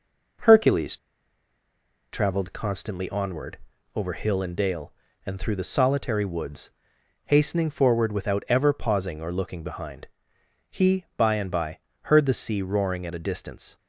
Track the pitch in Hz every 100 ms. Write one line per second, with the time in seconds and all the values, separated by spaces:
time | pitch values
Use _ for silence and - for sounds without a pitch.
0 | _ _ _ _ - 220 139 92 73 -
1 | _ _ _ _ _ _ _ _ _ _
2 | _ - 101 95 90 - 107 98 - 92
3 | 92 101 98 85 71 - - _ _ 107
4 | 90 87 110 95 90 90 98 85 76 _
5 | _ _ - 95 - 98 90 - 131 139
6 | - 107 101 85 76 73 - _ _ _
7 | _ _ - 147 147 170 160 - 131 117
8 | 113 104 104 101 - 127 147 139 - 101
9 | 92 78 82 90 92 87 80 - 78 67
10 | - _ _ _ _ _ _ - 185 190
11 | _ - 110 107 98 87 78 78 _ _
12 | - 151 139 120 - 104 92 101 98 92
13 | 87 85 82 90 - - - -